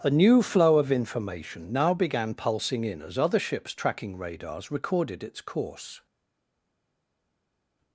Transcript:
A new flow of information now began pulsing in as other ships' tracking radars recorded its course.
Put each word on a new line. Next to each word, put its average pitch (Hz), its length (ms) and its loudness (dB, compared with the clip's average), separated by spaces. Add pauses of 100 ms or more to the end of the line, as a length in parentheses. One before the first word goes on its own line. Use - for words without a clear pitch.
A 151 60 2
new 202 320 8
flow 165 380 6
of 139 120 0
information 101 800 -4
now 147 220 2
began 139 400 -2
pulsing 113 540 -2
in 85 160 -6
as 87 160 -8
other 175 200 2
ships' - 360 -4
tracking 107 420 -4
radars 85 560 -8
recorded 147 500 -2
its - 200 -12
course. - 580 -10 (2000)